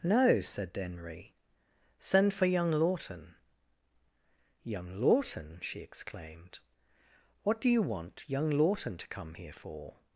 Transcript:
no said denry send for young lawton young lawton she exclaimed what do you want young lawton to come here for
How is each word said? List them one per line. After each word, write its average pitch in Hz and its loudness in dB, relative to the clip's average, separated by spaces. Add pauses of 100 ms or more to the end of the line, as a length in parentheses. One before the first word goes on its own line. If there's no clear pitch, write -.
no 190 6
said 92 -4
denry 87 -6 (640)
send 196 4
for 185 2
young 175 2
lawton 151 0 (1300)
young 92 -6
lawton 110 0
she - -8
exclaimed 82 -14 (840)
what 220 -2
do 254 2
you 233 4
want 90 -4
young 139 0
lawton 147 2
to - -12
come 82 -8
here 80 -12
for 78 -12 (180)